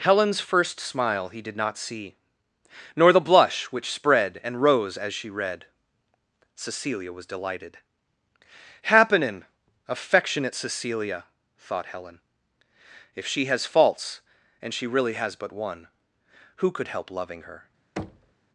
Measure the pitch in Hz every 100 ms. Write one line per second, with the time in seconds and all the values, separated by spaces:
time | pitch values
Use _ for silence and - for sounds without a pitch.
0 | 180 196 208 196 - 180 170 - - 135
1 | 117 101 92 113 110 104 110 107 - 113
2 | 95 _ _ _ _ _ _ - - -
3 | 170 180 139 180 120 - - 127 - -
4 | 147 131 98 92 120 120 143 131 98 92
5 | 101 - 110 101 95 87 - _ _ _
6 | _ _ _ _ _ - - - 147 107
7 | 90 87 87 95 95 92 85 - _ _
8 | _ _ _ _ _ - - - - 220
9 | 220 190 131 95 - _ _ _ - 123
10 | - 185 - 151 131 - 120 - 120 113
11 | 104 90 - _ _ _ - 92 - 92
12 | 90 85 _ _ _ _ _ _ - -
13 | _ - - - 131 127 - 165 131 -
14 | - - _ _ _ _ 117 - 123 131
15 | 123 110 110 - 101 98 104 85 82 _
16 | _ _ _ _ - - 185 180 127 98
17 | - 92 90 85 80 82 _ _ _ -
18 | - _ _ _ _